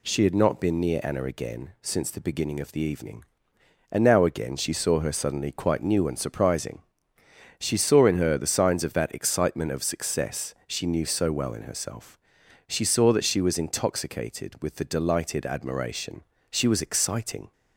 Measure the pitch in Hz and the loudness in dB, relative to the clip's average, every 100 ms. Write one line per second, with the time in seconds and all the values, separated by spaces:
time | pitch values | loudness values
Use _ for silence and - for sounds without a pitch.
0 | - - 98 98 107 - 90 82 87 82 | -4 2 4 6 4 4 -2 0 0 0
1 | 73 69 65 - 60 58 69 - - 92 | -2 -4 -6 -6 -8 -8 -12 -12 -4 -4
2 | 69 - 87 73 73 73 69 78 78 73 | -4 -6 -6 -4 -4 -4 -6 -4 -4 -4
3 | 55 55 - _ _ _ _ _ _ 104 | -10 -14 -20 _ _ _ _ _ _ 4
4 | 120 110 85 - 58 69 - 78 87 80 | 6 8 6 2 -6 -4 -4 -2 2 2
5 | 78 73 73 71 71 - 90 76 82 104 | 2 -2 -2 -2 -6 -2 -2 0 2 2
6 | 78 62 - - 95 85 - - _ _ | 2 -2 -8 0 2 2 -4 -12 _ _
7 | _ _ _ - - _ - 107 - 147 | _ _ _ -20 -20 _ -4 -2 6 8
8 | 120 90 82 73 73 - 92 87 80 85 | 8 6 2 2 0 2 4 2 0 -2
9 | 78 - - - 90 - 80 67 - - | -2 -2 -4 0 0 0 -4 -2 -6 -6
10 | - - 60 - - _ _ - 85 82 | -4 -4 -4 -6 -12 _ _ -4 -2 -2
11 | 78 - 82 73 67 55 57 - - 57 | -2 0 0 0 -4 -6 -12 -10 -10 -12
12 | - _ _ _ _ - _ - 110 - | -20 _ _ _ _ -20 _ -2 0 6
13 | 117 110 - 98 90 87 80 - 110 - | 6 6 2 2 2 0 -4 -2 -4 -4
14 | - - 57 - 95 - 76 - - 82 | -8 -8 -8 -10 -12 -8 -10 -6 -4 -2
15 | 85 85 80 76 65 67 65 65 60 - | 0 0 0 -6 -4 -6 -6 -6 -6 -8
16 | - 50 _ _ _ - 120 104 - - | -10 -14 _ _ _ 0 2 2 0 -2
17 | - 110 - - 50 _ _ | -2 -2 -6 -10 -14 _ _